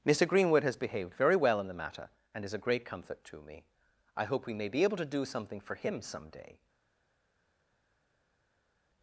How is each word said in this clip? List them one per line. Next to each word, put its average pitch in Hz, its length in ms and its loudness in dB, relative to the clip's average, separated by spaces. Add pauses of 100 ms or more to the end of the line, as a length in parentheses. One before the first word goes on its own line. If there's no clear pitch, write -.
Mister 151 220 6
Greenwood 170 380 4
has 131 140 0
behaved 101 360 -4
very 156 220 4
well 123 240 4
in 98 80 -4
the 92 80 -8
matter, 80 340 -10 (240)
and 107 100 -6
is 101 120 -6
a 101 80 -6
great 123 220 0
comfort 87 400 -10
to - 160 -16
me. 76 240 -16 (520)
I 110 80 0
hope 120 220 -4
we 120 60 -6
may 107 140 -4
be 123 140 0
able 202 160 2
to 170 80 -4
do 139 200 -2
something 107 340 -6
for - 160 -8
him 151 260 -4
some 76 280 -12
day. - 320 -18 (2500)